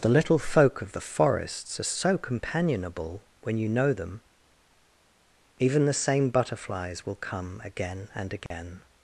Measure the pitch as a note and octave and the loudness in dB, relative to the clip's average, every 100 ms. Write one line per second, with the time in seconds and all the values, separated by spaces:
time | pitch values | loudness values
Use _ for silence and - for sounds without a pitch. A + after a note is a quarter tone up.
0 | A2+ C3+ - D#3+ - D#3+ C#3 - G2 - | 6 4 6 2 4 6 6 4 -8 -8
1 | - - D3+ F2 D#2+ - - - - - | -6 2 2 2 -4 -10 -10 -8 -6 -2
2 | F3+ F#3+ - A#2+ - D#3+ E3+ A2 F2+ F2 | 0 0 -2 -6 -2 0 0 0 -4 -6
3 | D#2+ F2+ _ _ - A2 G#2+ A#2 C#3+ G#2+ | -8 -10 _ _ -4 -2 0 2 2 0
4 | F2 G#2 _ _ _ _ _ _ _ _ | -6 -10 _ _ _ _ _ _ _ _
5 | _ _ _ _ _ _ B2+ D3+ C#3+ C3+ | _ _ _ _ _ _ 2 4 4 2
6 | - C#3 C3+ B2+ A#2 - - F#2+ F2+ F2 | 2 2 4 2 0 -6 -6 -6 -6 -6
7 | - G2 - F#2+ F2+ G2+ - - F2+ F#2+ | -8 -8 -6 -6 -6 -8 -10 -6 -6 -6
8 | F#2+ G#2+ F#2+ G2 - E2+ F2 F2+ _ _ | -10 -8 -8 -8 -10 -10 -10 -14 _ _